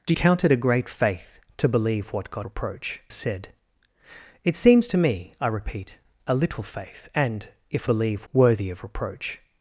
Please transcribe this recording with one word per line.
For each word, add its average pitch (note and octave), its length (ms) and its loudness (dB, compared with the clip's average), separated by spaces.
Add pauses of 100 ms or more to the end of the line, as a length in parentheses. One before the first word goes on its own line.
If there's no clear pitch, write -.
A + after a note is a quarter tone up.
Do E3+ 80 2
count F3 300 4
it E3 80 4
a C3 60 6
great B2 320 0
faith - 500 -4 (200)
to C#3+ 100 2
believe A2 440 -2
what G2 180 -8
God G#2 140 -8
reproach - 680 -10
said? G2 360 -8 (920)
It E3+ 140 0
seems A#3+ 300 6
to F#3+ 100 -2
me, A2+ 420 0
I B2+ 80 -2
repeat, G#2+ 520 -6 (280)
a C3 60 0
little C3+ 300 -2
faith, - 520 -14
and, A#2 340 -2 (200)
if - 200 -4
believe, A2 480 -2
worthy A2+ 380 4
of F2+ 140 -12
reproach. - 580 -8 (180)